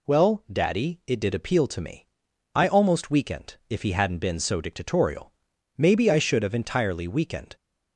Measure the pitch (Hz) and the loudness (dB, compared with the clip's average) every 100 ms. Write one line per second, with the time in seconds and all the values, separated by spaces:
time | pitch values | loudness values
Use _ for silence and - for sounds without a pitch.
0 | - 147 190 214 - 98 82 87 151 170 | 2 4 4 2 -4 -2 -2 -2 -4 -6
1 | - 120 101 95 - 180 131 - 76 - | -6 -2 -2 -2 0 0 0 -4 -10 -12
2 | _ _ _ _ _ 135 170 202 208 165 | _ _ _ _ _ 0 4 4 4 2
3 | - 147 - 76 - - _ 107 107 90 | 2 -2 0 -10 -12 -20 _ -4 -2 0
4 | 101 87 95 82 - 90 82 - - 175 | 0 0 -4 -4 -2 -4 -4 -10 -4 0
5 | 98 - - _ _ _ _ - 160 214 | 0 -2 -14 _ _ _ _ 0 2 4
6 | 226 156 - 127 101 117 113 131 104 85 | 4 2 2 0 0 -4 -2 -2 -2 -2
7 | 87 117 160 - - - _ _ _ | -4 -4 -4 -8 -12 -20 _ _ _